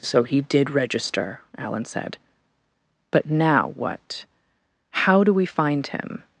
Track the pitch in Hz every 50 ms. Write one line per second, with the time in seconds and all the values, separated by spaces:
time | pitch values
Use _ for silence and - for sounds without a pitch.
0 | - - - 127 120 - 135 139 139 _ - 143 139 127 139 139 127 117 - 117
1 | - - - - 98 95 127 - _ _ - - 139 110 113 110 117 - - -
2 | - - - _ _ _ _ _ _ _ _ _ _ _ _ _ _ _ _ _
3 | _ _ - 156 - 147 151 156 160 160 147 127 76 - - - 123 - - -
4 | _ _ - - - _ _ _ _ _ _ _ _ _ _ _ _ _ - -
5 | - 196 190 196 202 208 196 190 185 - - - 156 147 147 143 135 - - -
6 | - - - - - _ _ _